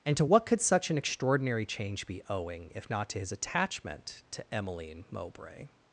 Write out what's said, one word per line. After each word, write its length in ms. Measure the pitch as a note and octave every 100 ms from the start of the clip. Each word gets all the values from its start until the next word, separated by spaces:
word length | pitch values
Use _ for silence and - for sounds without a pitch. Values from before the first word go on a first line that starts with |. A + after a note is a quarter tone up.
And 120 | D3+ D3
to 80 |
what 220 | D3+ G#3+
could 160 | A3+ A3+
such 300 | - F3+ -
an 60 | D3+
extraordinary 680 | - - C3 C#3 C3 A2+
change 420 | G#2+ - G2+ G2 -
be 160 | F#2 -
owing, 420 | G2 F2 E2+ E2+
if 160 | G2 -
not 200 | G#2+ G#2
to 80 | G2+
his 140 | F#2
attachment 880 | G2 - E3+ F#3 - F#2+ D2 - - _
to 240 | - -
Emmeline 500 | A2 G2 E2+ D#2+ D#2+ -
Mowbray? 560 | G#2 F2 - E2 - D3 _ _